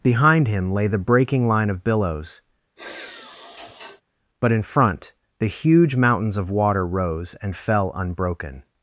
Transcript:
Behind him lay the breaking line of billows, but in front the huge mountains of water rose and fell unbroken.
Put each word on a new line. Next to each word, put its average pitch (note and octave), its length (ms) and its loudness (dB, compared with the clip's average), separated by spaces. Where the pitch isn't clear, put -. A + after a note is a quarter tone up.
Behind C#3 440 4
him F#2+ 240 -2
lay G#2 160 0
the G#2 100 0
breaking B2 500 2
line G#2+ 220 2
of F#2 140 -4
billows, F2+ 580 -2
but A#2+ 120 2
in A2+ 100 4
front G#2 520 0
the A2 80 0
huge D#3+ 480 4
mountains A2 420 2
of F#2 140 -4
water G2+ 340 2
rose F2 560 -4
and G2 160 -6
fell G2+ 380 0
unbroken. F2 680 -6